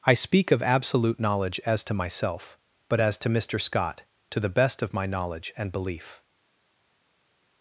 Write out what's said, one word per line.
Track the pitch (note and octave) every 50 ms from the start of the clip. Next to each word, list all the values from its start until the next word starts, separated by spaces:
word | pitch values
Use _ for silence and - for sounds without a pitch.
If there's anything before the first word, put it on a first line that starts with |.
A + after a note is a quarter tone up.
| -
I | C3+ B2
speak | - - - - F#3+ F#3 -
of | C#3+ A#2+ A#2+
absolute | A#2 B2+ C3+ C3 - - B2+ A2+ A2+ A#2 -
knowledge | A2+ G#2 G2+ G2 F#2+ F#2 F#2 - -
as | A#2 A2+ G#2 -
to | - A#2
myself, | G2 F2+ F2 - - - F#2+ E2+ F#2 - - - _ _ _ _ _ _ _
but | A#2+ A2+
as | A2 G#2+ G#2 -
to | - A#2
Mister | A2+ A#2 - - - G#2+
Scott | - - - A2 F2+ D#2+ D#2 - - _ _ _ _ _
to | - -
the | G#2 G2+
best | F2+ B2 C3 C3+ - -
of | A#2+ G#2 -
my | G2 F#2+
knowledge | G2 F#2+ F#2 F2+ F2+ E2+ E2+ - - -
and | - G#2+ G2
belief." | F2+ F#2+ F#2+ F#2+ F2 E2 - - - - _ _ _ _ _ _ _ _ _ _ _ _ _ _ _ _ _ _ _ _ _ _ _ _ _ _ _ _